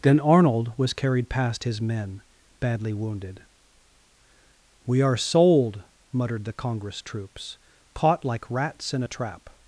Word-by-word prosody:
Then 145 0 +7
Arnold 150 -7 +5
was 130 -2 +1
carried 130 -3 -1
past 125 -3 -2
his 120 -4 -4
men 110 -3 -5 0.4
badly 115 -4 -3
wounded. 105 -3 -8 1.4
"We 125 +1 +1
are 135 -1 +4
sold," 135 - +4 0.3
muttered 120 -5 -3
the 115 - -7
Congress 110 -5 -7
troops, 100 -3 -12 0.3
"caught 160 -1 +2
like 115 -4 -5
rats 135 +3 -4
in 130 - -2
a 120 - -4
trap." - - -9
120 Hz, 135 wpm, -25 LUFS, 110-135 Hz, 1.4 s, Then